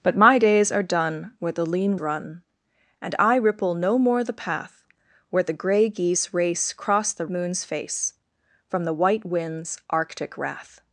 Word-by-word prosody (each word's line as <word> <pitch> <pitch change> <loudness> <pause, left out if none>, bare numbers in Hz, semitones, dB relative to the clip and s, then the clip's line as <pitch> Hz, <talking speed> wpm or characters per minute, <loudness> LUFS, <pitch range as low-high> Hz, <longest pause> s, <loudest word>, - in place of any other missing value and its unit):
But 180 - +2
my 235 +5 +9
days 210 -2 +5
are 205 - +1
done 165 +1 -2
where 170 -1 -3
the 170 +1 -2
lean 190 +4 0
run, 155 +2 -6 0.6
And - - -6
I 230 +4 +6
ripple 210 -6 +1
no 185 +8 +1
more 245 -1 +3
the 245 0 -6
path - - -7 0.5
Where 185 0 +2
the 160 - -4
gray 200 +7 +2
geese 180 -3 -1
race 175 0 0
'cross 205 0 +1
the 170 -4 -6
moon's 180 +1 -3
face - - -3 0.6
From 185 -2 -2
the 160 - -1
white 190 +5 +1
wind's 165 -2 -5
Arctic 160 0 -4
wrath." - - -8
180 Hz, 170 wpm, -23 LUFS, 170-210 Hz, 0.6 s, my